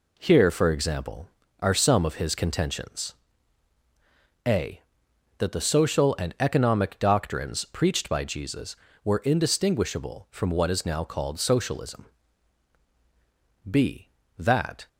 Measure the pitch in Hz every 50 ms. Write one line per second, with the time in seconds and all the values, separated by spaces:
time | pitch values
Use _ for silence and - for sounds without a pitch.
0 | _ _ _ _ - - 175 139 101 87 - - 90 82 80 71 71 82 76 69
1 | 69 - 53 57 - - _ _ _ _ _ _ - 98 92 - - - 131 104
2 | 85 78 - - 90 80 - - - 85 - - 85 71 - - - - _ -
3 | - - - _ _ _ _ _ _ _ _ _ _ _ _ _ _ _ _ _
4 | _ _ _ _ _ _ _ _ _ 123 110 90 71 50 - - _ _ _ _
5 | _ _ _ _ _ _ _ _ 104 92 - 95 - - - 151 160 147 - -
6 | 143 139 - - 92 82 - _ 135 139 - 139 123 117 113 104 95 - - _
7 | - 101 101 101 - - - 65 71 67 58 - - _ - - 165 185 185 -
8 | - - 80 71 69 69 - 73 71 67 - - - - - _ _ _ _ _
9 | _ 104 101 104 - 135 156 170 160 151 - - - 196 185 117 90 - - 80
10 | 67 64 - 95 - _ _ - 107 90 82 87 85 85 92 90 - 90 78 78
11 | 80 - - - 69 71 78 82 - - 127 123 - - 71 - - - - -
12 | - _ _ _ _ _ _ _ _ _ _ _ _ _ _ _ _ _ _ _
13 | _ _ _ _ _ _ _ _ _ _ _ _ _ 92 92 139 127 80 64 62
14 | - _ _ _ _ _ _ - 82 - 123 123 - - - - - _ _